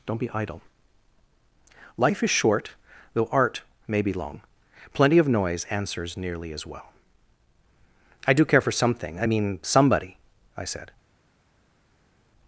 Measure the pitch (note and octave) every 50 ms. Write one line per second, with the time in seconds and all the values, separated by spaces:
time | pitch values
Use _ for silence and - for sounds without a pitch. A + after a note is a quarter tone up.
0 | _ - A2 A#2 B2+ A#2 - A2 G#2+ - D#2 F2+ _ - _ _ _ _ _ _
1 | _ _ _ _ _ _ _ _ _ _ _ _ _ _ - - - - _ -
2 | A#2+ C#3+ G3+ - A#3 G#3 - - - A2+ G#2 A2+ - - - _ _ _ - -
3 | - _ _ A#2 A2+ - - C#3 B2+ A2+ - - - _ _ _ _ - G#2 G#2
4 | G#2 G2+ F2+ F#2 D2+ C#2+ D2+ - - _ _ _ _ _ _ - - - _ -
5 | C#3 C#3 E3 E3+ D#3+ C#3+ A#2+ G#2+ F#2+ F2 E2+ E2+ - - G#2+ G2+ G2+ F#2+ - F2+
6 | F2 E2+ - F2 F#2 F2+ E2+ E2+ E2+ E2 D#2 D2 - E2 D2 D2+ - - _ _
7 | _ _ _ _ _ _ _ _ _ _ _ _ _ _ _ _ _ _ _ _
8 | _ _ _ _ - - C3+ C#3+ D#3 - - C3+ - - - - B2+ A#2 A#2 -
9 | - D2+ D#2+ F2+ A2+ A#2 A2+ G#2+ G#2 G2+ G2 F2+ - - - C3+ C#3 C3+ G#2 D#2+
10 | - - - _ _ _ _ _ _ _ _ - G2 - - - - - _ _
11 | _ _ _ _ _ _ _ _ _ _ _ _ _ _ _ _ _ _ _ _
12 | _ _ _ _ _ _ _ _ _